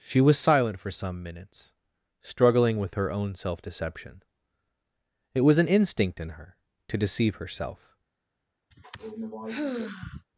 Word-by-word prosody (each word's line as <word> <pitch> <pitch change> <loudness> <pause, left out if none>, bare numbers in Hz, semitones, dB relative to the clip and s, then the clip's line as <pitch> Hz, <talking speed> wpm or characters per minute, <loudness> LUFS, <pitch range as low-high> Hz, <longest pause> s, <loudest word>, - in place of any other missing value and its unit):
She 130 - +2
was 145 +1 +7
silent 130 -9 +3
for 100 - -8
some 90 -1 -7
minutes, 85 +3 -16 0.5
struggling 120 -3 +3
with 100 -1 -5
her 100 -2 -2
own 100 -1 -4
self 90 -2 -7
deception. - - -10 1.1
It 130 - +1
was 150 +3 +7
an 170 - +5
instinct 175 - +2
in 80 0 -8
her, 80 +2 -19 0.3
to 110 - -4
deceive 105 0 0
herself. - - -10
105 Hz, 120 wpm, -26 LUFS, 90-130 Hz, 1.1 s, was